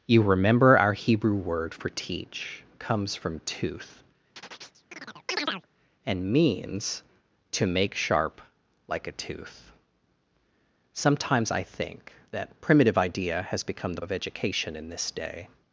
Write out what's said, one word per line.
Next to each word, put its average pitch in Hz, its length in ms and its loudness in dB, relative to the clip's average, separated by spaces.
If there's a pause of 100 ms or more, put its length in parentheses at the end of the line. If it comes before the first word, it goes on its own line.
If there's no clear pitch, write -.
"You 113 160 8
remember 110 540 6
our 101 160 4
Hebrew 107 420 2
word 85 380 -2
for - 160 -8
teach - 720 -10 (160)
comes 101 360 -2
from 80 300 -6
tooth, - 580 -8 (2000)
and 95 280 -2
means 127 720 0 (460)
to - 160 0
make 92 280 0
sharp - 460 0 (460)
like 82 220 -6
a 73 40 -12
tooth. - 600 -14 (1200)
Sometimes 139 580 2
I 92 140 -2
think - 480 -10 (180)
that - 300 -8
primitive 127 360 6
idea 90 540 0
has 101 140 -4
become 92 300 -6
the 82 60 -8
of 87 120 -8
education 90 640 -6
in 78 140 -12
this 82 200 -6
day. 80 380 -10 (240)